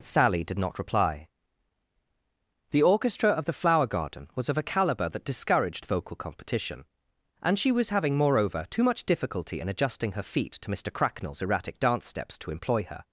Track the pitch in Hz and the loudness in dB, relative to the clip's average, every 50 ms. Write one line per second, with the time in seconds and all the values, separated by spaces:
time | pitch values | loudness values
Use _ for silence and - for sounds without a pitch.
0 | - - - 156 131 113 92 87 82 - 95 95 95 90 - - 85 - - 107 | 0 2 4 4 4 4 4 0 -2 -2 -2 -2 -2 -2 -2 -6 -6 0 2 2
1 | 95 82 76 73 76 _ _ _ _ _ _ _ _ _ _ _ _ _ _ _ | 2 2 0 -6 -14 _ _ _ _ _ _ _ _ _ _ _ _ _ _ _
2 | _ _ _ _ _ _ _ _ _ _ _ _ _ _ - 147 147 175 196 214 | _ _ _ _ _ _ _ _ _ _ _ _ _ _ 2 4 6 6 6 4
3 | - 240 - - - 214 160 143 151 - 156 - - 170 165 160 139 110 - 90 | 2 0 0 2 2 2 2 2 -2 -4 -6 0 2 4 4 4 4 2 0 -2
4 | 78 71 - - 71 - _ 131 123 - 135 151 147 - - 190 190 165 123 - | -2 -4 -8 -12 -16 -8 _ -4 -2 0 -2 -2 -4 -2 0 2 2 2 2 0
5 | 92 82 - - _ - 131 - - - 196 156 113 90 82 - - - 101 90 | -2 -2 -2 -4 _ -4 -4 -4 0 0 2 2 2 0 -4 -8 -4 -2 -2 -2
6 | - - 85 - - 78 76 - - - 123 110 - - - 64 - _ _ _ | -2 -6 -12 -10 -10 -12 -12 -12 -6 -4 -4 -4 -4 -6 -10 -12 -14 _ _ _
7 | _ _ _ _ _ _ _ _ - 170 196 196 - 262 247 240 233 - 202 202 | _ _ _ _ _ _ _ _ -2 0 0 2 2 2 2 2 0 0 0 0
8 | 160 147 139 143 147 143 139 113 107 95 - 80 80 - - - 240 247 - - | 0 2 2 4 4 4 4 4 2 2 0 -4 -6 -4 0 2 2 2 2 0
9 | - - 175 - - - - 90 82 - - 73 76 95 95 - 139 127 - - | 0 0 0 0 0 -4 -4 -6 -4 -4 -6 -4 -4 -4 -2 0 0 -2 0 -2
10 | 123 104 90 104 95 - - 147 113 - - - - - 101 - - 95 _ - | -4 -4 -4 -6 -10 -4 -2 -2 -2 -2 -6 -8 -4 -4 -6 -4 -4 -6 _ 0
11 | 143 123 _ - - 76 73 - 95 92 104 90 - - - _ - 123 120 113 | -2 -2 _ -6 -10 -8 -6 -6 -2 0 0 -2 -2 -6 -4 _ 2 2 2 0
12 | - - - - - - - - - - 80 80 - - 120 110 92 - - - | -4 -6 -6 -6 -8 -8 -10 -8 -6 -8 -8 -6 -2 0 0 0 0 -4 -12 -16
13 | - _ | -14 _